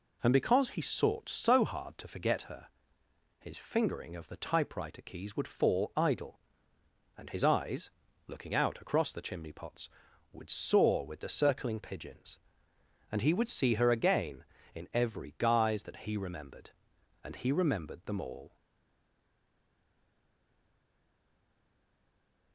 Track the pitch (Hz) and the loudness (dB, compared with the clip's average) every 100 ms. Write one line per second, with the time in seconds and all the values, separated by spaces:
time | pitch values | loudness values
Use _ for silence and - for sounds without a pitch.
0 | _ _ 120 131 - 254 262 - - - | _ _ 4 4 6 4 4 -2 -4 2
1 | 127 76 - - - 247 220 76 67 - | 2 2 -6 -2 4 4 4 -2 -6 -12
2 | - 92 110 104 - 71 - _ _ _ | -12 -4 0 0 -2 -12 -14 _ _ _
3 | _ _ _ _ - - - 226 202 73 | _ _ _ _ -12 -12 -2 0 0 -2
4 | 69 85 - - - 165 147 - 80 - | -6 -10 -10 -10 0 0 0 -4 -8 -10
5 | - 90 101 120 139 - 131 92 104 - | -12 -8 -6 -4 -6 2 4 4 0 2
6 | 165 120 - - _ _ _ _ _ _ | 2 0 -4 -12 _ _ _ _ _ _
7 | _ - - 95 143 120 71 127 - _ | _ -18 -8 0 2 2 0 -6 -8 _
8 | _ _ - 76 80 113 131 - - 151 | _ _ -14 -12 -4 0 0 -2 -2 0
9 | 156 - - 87 80 - 80 - - - | 0 -4 -6 -6 -8 -10 -12 -10 -14 -16
10 | - _ _ - - - - 202 139 90 | -20 _ _ -14 -4 0 4 6 6 4
11 | 71 78 - - 147 139 131 110 - 90 | -2 -6 -4 2 2 2 -2 -4 -6 -8
12 | 73 - - - _ _ _ _ _ _ | -8 -12 -16 -18 _ _ _ _ _ _
13 | _ 110 127 180 233 - 127 107 120 117 | _ 0 2 2 0 2 2 4 4 4
14 | 170 160 80 67 - - - 82 82 120 | 2 2 -2 -8 -18 -20 -14 -12 -4 0
15 | 120 98 71 - 117 117 110 107 - - | 0 -2 -10 -2 2 4 4 0 -4 -8
16 | 104 104 92 82 71 55 - _ _ _ | -4 -2 -2 -6 -10 -14 -18 _ _ _
17 | _ _ - - 123 151 175 101 76 76 | _ _ -12 -4 0 2 2 0 -4 -10
18 | - 101 67 64 71 _ _ _ _ _ | -6 -4 -4 -8 -14 _ _ _ _ _
19 | _ _ _ _ _ _ _ _ _ _ | _ _ _ _ _ _ _ _ _ _
20 | _ _ _ _ _ _ _ _ _ _ | _ _ _ _ _ _ _ _ _ _
21 | _ _ _ _ _ _ _ _ _ _ | _ _ _ _ _ _ _ _ _ _
22 | _ _ _ _ _ | _ _ _ _ _